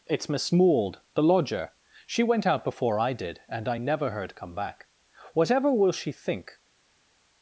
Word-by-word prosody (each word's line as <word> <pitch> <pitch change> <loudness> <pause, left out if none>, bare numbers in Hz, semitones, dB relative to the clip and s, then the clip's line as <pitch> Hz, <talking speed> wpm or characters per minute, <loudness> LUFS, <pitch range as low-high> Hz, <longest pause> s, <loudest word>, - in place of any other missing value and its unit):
"It's - - -3
Miss 140 -3 -1
Mould, 175 - +4
the 150 - +2
lodger. 180 +3 +3 0.3
She 235 - +1
went 230 -4 +2
out - - +2
before 120 -5 -1
I 130 +3 +1
did, 85 -8 -8
and 115 +1 -7
I 120 -1 -1
never 145 +3 -1
heard 105 -4 -8
come 85 -1 -13
back. - - -7 0.5
Whatever 260 - +3
will 200 -7 +4
she 155 -2 -5
think!" - - -7
150 Hz, 170 wpm, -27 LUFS, 115-185 Hz, 0.5 s, Mould